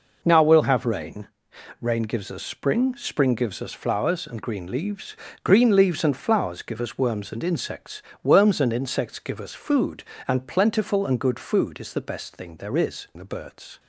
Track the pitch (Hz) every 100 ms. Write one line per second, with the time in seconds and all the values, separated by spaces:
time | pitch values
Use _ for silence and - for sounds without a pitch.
0 | _ _ 170 165 156 160 127 127 123 95
1 | 78 104 104 _ _ - - - 120 117
2 | 110 113 98 92 - - 139 208 262 254
3 | - - 131 117 117 - 107 - - 104
4 | 131 180 - 120 - 104 87 123 196 202
5 | - - - - - 208 240 196 196 156
6 | 151 131 - 214 95 90 - 110 120 -
7 | 127 104 98 113 170 165 - 78 - -
8 | - - 127 170 208 175 127 117 131 -
9 | 120 - - 104 101 - - 285 156 -
10 | - - - 127 - - 220 214 208 202
11 | 196 123 131 123 - 208 104 - 90 135
12 | 127 92 - - 90 82 104 139 127 -
13 | - 87 95 98 76 - - -